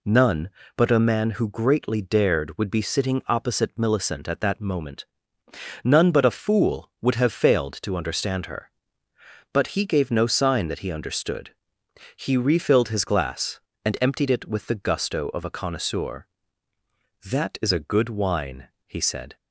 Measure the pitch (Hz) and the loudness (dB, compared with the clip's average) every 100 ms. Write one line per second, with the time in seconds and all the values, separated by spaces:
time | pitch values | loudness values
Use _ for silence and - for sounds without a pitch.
0 | 101 113 127 80 87 _ - - 120 117 | 4 4 4 2 -4 _ -16 -2 4 4
1 | 113 110 110 104 110 110 117 151 - 110 | 4 2 -2 -2 -4 0 0 0 0 -6
2 | 92 107 98 82 76 78 104 110 104 - | 2 4 4 2 0 -4 -2 -2 0 -2
3 | 127 131 - 117 - - 110 - 113 107 | 0 -2 0 -2 -2 -2 -2 0 0 0
4 | - 73 76 82 101 - 101 90 76 69 | -2 -6 -6 -2 -2 -2 -4 -4 -6 -12
5 | - _ _ _ _ - - - 123 147 | -20 _ _ _ _ -18 -16 -4 4 6
6 | 180 147 123 - - 214 113 69 - _ | 6 6 4 0 0 2 2 0 -8 _
7 | 120 117 123 - 147 101 71 - - 92 | 0 2 0 4 4 4 0 -8 -6 -4
8 | 82 80 104 95 80 - - _ _ _ | -4 -4 -4 -4 -6 -12 -14 _ _ _
9 | _ _ - - _ - 135 190 202 147 | _ _ -20 -20 _ -2 0 -2 2 2
10 | 135 113 117 - 135 127 82 73 98 80 | 2 2 2 2 2 2 -2 -4 -6 -6
11 | 71 - - 62 - _ _ _ _ _ | -6 -8 -6 -8 -10 _ _ _ _ _
12 | - - - 127 123 165 - 131 117 110 | -20 -10 -2 0 2 0 4 4 4 -2
13 | - 101 67 - - - _ _ 107 101 | 0 0 0 -6 -10 -10 _ _ -4 0
14 | 127 131 135 123 - 107 - 107 - 80 | -2 0 0 0 0 -6 -4 -4 -2 -2
15 | - 80 73 - 85 - 90 82 - 98 | -2 -4 -4 -4 -8 -6 -6 -6 -4 -4
16 | 71 65 - _ _ _ _ _ _ _ | -4 -8 -16 _ _ _ _ _ _ _
17 | _ _ 90 127 180 - 104 90 76 101 | _ _ -6 -4 -4 -4 -2 -2 0 0
18 | 117 104 98 82 69 65 - _ _ 85 | 0 -2 0 0 -4 -12 -18 _ _ -6
19 | - 69 65 - _ | -4 -6 -12 -20 _